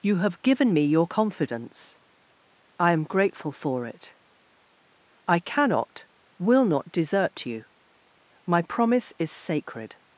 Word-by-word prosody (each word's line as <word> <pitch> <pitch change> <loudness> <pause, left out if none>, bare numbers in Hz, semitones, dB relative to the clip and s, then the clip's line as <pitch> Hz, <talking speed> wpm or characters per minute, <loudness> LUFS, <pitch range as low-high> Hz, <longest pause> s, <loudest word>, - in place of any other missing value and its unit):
You 205 0 +2
have 185 -1 -1
given 260 -4 +4
me 150 -2 +4
your 160 +3 +3
confidence; 170 - -4 0.8
I 175 0 +5
am 160 -2 +1
grateful 190 -2 -1
for 130 -4 -4
it. 115 - -13 1.1
I 175 -1 +4
cannot, 290 +11 -1 0.3
will 240 +8 +5
not 165 - 0
desert 180 +3 -1
you: 110 -2 -8 0.8
my 170 -1 +3
promise 235 +7 0
is 165 -1 -2
sacred." 145 - -7
175 Hz, 125 wpm, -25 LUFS, 150-205 Hz, 1.1 s, I